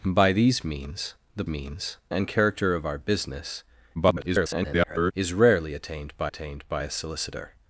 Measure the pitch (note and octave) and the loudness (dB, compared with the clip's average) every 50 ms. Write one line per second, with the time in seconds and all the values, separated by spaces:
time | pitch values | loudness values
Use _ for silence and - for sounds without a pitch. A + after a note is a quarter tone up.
0 | - F#2+ F2+ G2+ G2 F#2+ F#2+ G2+ A#2 B2+ A#2+ - - E2 D2+ C#2+ C#2 C#2+ - - | -2 2 4 6 6 6 6 6 4 4 4 2 -4 -6 -6 -6 -8 -10 -10 -10
1 | - - - _ _ _ _ - F#2 E2+ D#2 D2 C#2 C#2+ D2 G2 - - - - | -12 -12 -12 _ _ _ _ -6 -4 -4 -4 -6 -6 -8 -10 -8 -10 -10 -12 -14
2 | _ _ - F#2 G2+ - - A2+ G#2+ G#2+ - - G2+ F#2 F2 E2 D2+ D2+ D2 D2 | _ _ -2 -2 -2 0 2 2 2 2 2 0 0 0 0 0 -2 -4 -6 -4
3 | - - G#2 F2+ - C#2 C2 C#2 - - - - - _ _ _ _ _ _ E2 | -2 -2 -2 -2 -2 -6 -8 -10 -10 -10 -12 -14 -16 _ _ _ _ _ _ 4
4 | E2 F#2 F2 - - F2+ F2+ G2 E2+ - - E2+ F2+ - - F2 E2+ - - E2+ | 4 4 4 4 -2 0 2 2 2 2 0 -2 -2 2 2 2 2 2 2 0
5 | E2+ F#2 - F#2+ F#2+ F2 F2+ F#2+ A#2 A#2+ G#2 E2+ D#2+ D#2 C#2+ D2 - - D#2 D#2 | 0 0 0 -2 -4 -2 4 6 6 6 6 4 2 -4 -8 -8 -8 -8 -8 -8
6 | D2 D2 - - D#2+ D2 - - D#2+ D2 C#2+ C#2+ - _ D#2+ C#2+ C#2+ - - - | -8 -10 -6 -6 -6 -6 -4 -8 -10 -10 -10 -12 -8 _ -6 -4 -4 -6 -6 -8
7 | - D#2+ D#2 D2+ - - C#2+ - - - _ _ _ | -8 -8 -6 -6 -8 -8 -8 -10 -12 -12 _ _ _